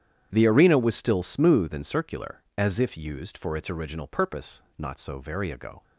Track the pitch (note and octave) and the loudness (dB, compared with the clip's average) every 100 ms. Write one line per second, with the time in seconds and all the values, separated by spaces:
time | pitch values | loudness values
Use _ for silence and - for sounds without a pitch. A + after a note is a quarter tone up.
0 | _ _ _ G#2+ A2 A2 F3+ C#3+ A#2 - | _ _ _ 4 6 8 6 6 2 0
1 | - F#2+ - - E3 C3+ D#2+ D2 D2 D3+ | 0 0 0 2 4 4 2 -6 -4 -4
2 | - C2 - - _ - G2+ F#2 B2 - | -4 -10 -10 -14 _ -2 0 0 -2 -2
3 | D2+ C#2 F#2 - F2+ D#2 - E2 D#2 D#2+ | -8 -8 -10 -10 -6 -6 -6 -8 -6 -8
4 | C#2 - F#3 D2 - - _ - D2 C2 | -6 -4 -2 -4 -10 -18 _ -10 -10 -8
5 | - C#2 C2 E2+ F#2 B1+ A1+ - _ | -10 -10 -8 -6 -6 -8 -14 -16 _